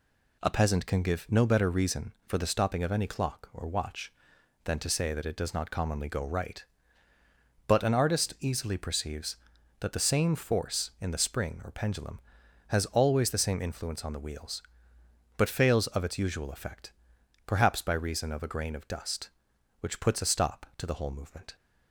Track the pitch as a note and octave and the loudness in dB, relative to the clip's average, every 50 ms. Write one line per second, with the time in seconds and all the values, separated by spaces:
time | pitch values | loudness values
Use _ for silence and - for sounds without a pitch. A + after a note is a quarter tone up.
0 | _ _ _ _ _ _ _ _ - - - - G#2+ G#2 F#2+ F2+ - - G2+ F#2 | _ _ _ _ _ _ _ _ -2 0 4 4 4 6 4 2 2 2 2 2
1 | F2+ F#2 E2+ E2 - - G#2 A2 A#2+ A2+ A2+ G#2+ G2+ F2+ E2+ F#2 F#2 F2+ - - | 4 2 0 0 0 2 4 4 6 6 6 4 4 4 4 4 2 2 0 -4
2 | - - - _ _ - - F2+ F2+ - - - G2+ F#2+ - F2 F2 E2+ G2+ G#2+ | -6 -8 -14 _ _ -2 -2 0 0 0 2 2 2 2 2 -2 0 0 0 0
3 | G2+ F2+ - - G2 D2+ - - - - - - - E2 F2 G2+ - - - - | 0 -2 -2 -2 -2 -2 -4 -8 -20 -18 -12 -10 -8 -2 -2 -2 -2 -4 -8 -12
4 | - - _ _ _ _ _ _ _ _ _ _ _ - E2 D#2+ - - - - | -14 -14 _ _ _ _ _ _ _ _ _ _ _ -2 -2 -2 0 -2 -2 0
5 | F2+ D#2+ D#2 D2+ D2+ D#2+ D#2 - E2+ E2 - E2 D#2 - - - D#2+ D#2+ D#2 D2 | 0 -2 -2 -2 -4 -6 -4 -4 -4 -2 -2 -4 -4 -4 -2 -2 -2 -2 -2 -4
6 | D2 D2 - D2 C#2 C#2+ D#2+ F#2 F2+ - - - - _ _ _ _ _ _ _ | -4 -4 -4 -4 -4 -2 -2 -4 -4 -4 -10 -16 -20 _ _ _ _ _ _ _
7 | _ _ _ _ _ _ _ _ _ _ _ _ _ - G#2+ G#2+ - A2+ A#2 A#2+ | _ _ _ _ _ _ _ _ _ _ _ _ _ 4 4 4 4 4 4 4
8 | C#3 D#3 E3 D#3 - - - _ - C3+ B2+ - - G#2+ G2 F2 - E2+ D#2 - | 4 2 2 0 -2 -4 -4 _ -4 -4 -2 -2 -2 -4 -4 -4 -4 -4 -4 -4
9 | - D#2 D2+ D#2 - - - _ _ - _ _ _ _ _ _ - - - - | -4 -6 -8 -6 -8 -8 -10 _ _ -20 _ _ _ _ _ _ -6 -4 -2 0
10 | - - C#3 D3 D#3+ E3+ D#3+ - - - A#2 F#2+ - - - - - - - - | 0 2 2 4 4 2 2 0 0 0 0 0 0 -2 -4 -4 -4 -6 -8 -6
11 | G2 F#2 D#2+ - - - - B2+ G2+ D#2+ E2 E2+ - - - - - G#2+ G2+ - | -4 -4 0 0 -2 0 0 -2 -2 -2 -6 -10 -14 -14 -6 -4 -2 -2 -2 -4
12 | C#2+ D2 D2+ - _ - - - - - _ _ _ - - G#2 G2 - - A#2 | -6 -10 -12 -12 _ -20 -20 -20 -20 -20 _ _ _ 0 0 0 0 2 4 4
13 | C3 C#3+ C3+ C3+ B2 - - G#2 - G#2 F#2+ F2 F2+ F2 - - F2 E2 D#2+ - | 6 6 6 4 2 2 0 0 0 0 0 0 -2 -4 -4 -6 -6 -6 -6 -6
14 | - D#2 D2+ C#2+ C#2+ D2+ D2 - - - - - - _ - - _ _ _ - | -6 -6 -8 -6 -8 -10 -10 -10 -10 -10 -12 -12 -12 _ -20 -20 _ _ _ -20
15 | - - _ _ _ _ _ - G#2 - - - C3 C3 A#2+ A2+ - - - G2 | -20 -20 _ _ _ _ _ 2 2 2 4 4 6 8 8 6 4 2 0 0
16 | F2 F2 - - G2 F#2 E2 E2 D2 C#2 C#2+ - - - - - - - _ _ | 0 0 0 0 -2 0 0 -4 -6 -6 -8 -8 -10 -12 -12 -12 -18 -20 _ _
17 | _ _ - _ _ _ _ _ _ - G#2 F#2+ A#2+ G2+ - - - - E2+ E2 | _ _ -20 _ _ _ _ _ _ -2 4 6 6 6 4 2 -2 0 0 0
18 | E2 E2 D#2+ - - D#2 D2+ D2 E2 D#2+ - D#2+ D#2+ D#2+ D#2 D2 - _ - D2+ | 0 -2 -4 -2 -4 -4 -4 -4 -6 -6 -4 -4 -4 -4 -6 -8 -8 _ -10 -8
19 | - - - - - - _ _ _ _ _ _ _ _ _ _ - F2+ - - | -6 -8 -6 -6 -8 -14 _ _ _ _ _ _ _ _ _ _ -8 -8 -6 2
20 | - A#2 A2 - - - - - F2+ D2 - - - - _ - - E2+ D#2 - | 2 2 2 2 0 0 2 2 2 0 0 -8 -20 -20 _ -8 -6 -6 -4 -4
21 | D#2 C#2+ C2+ C#2 C#2 - - F2 - - - _ _ _ _ _ _ _ | -4 -6 -4 -8 -10 -12 -14 -16 -16 -16 -20 _ _ _ _ _ _ _